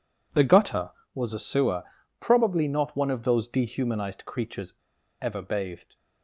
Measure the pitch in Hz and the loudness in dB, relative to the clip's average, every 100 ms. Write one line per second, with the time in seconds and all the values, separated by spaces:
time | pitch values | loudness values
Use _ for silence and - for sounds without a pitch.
0 | _ _ _ 147 135 190 214 95 90 _ | _ _ _ 0 6 6 6 -4 -6 _
1 | _ 135 120 110 - 139 127 90 - _ | _ -6 -4 -4 -2 0 0 -2 -8 _
2 | _ _ - 240 220 175 151 147 143 139 | _ _ 2 4 4 0 -2 -2 -2 -2
3 | 139 127 120 120 113 135 120 - 123 107 | -2 0 2 0 2 -2 -2 -2 -2 -2
4 | 101 - - - 113 - 92 _ _ _ | -4 -8 -10 -6 -6 -6 -10 _ _ _
5 | _ _ 120 101 92 104 95 85 - _ | _ _ -6 -6 -4 -4 -4 -10 -16 _
6 | _ _ | _ _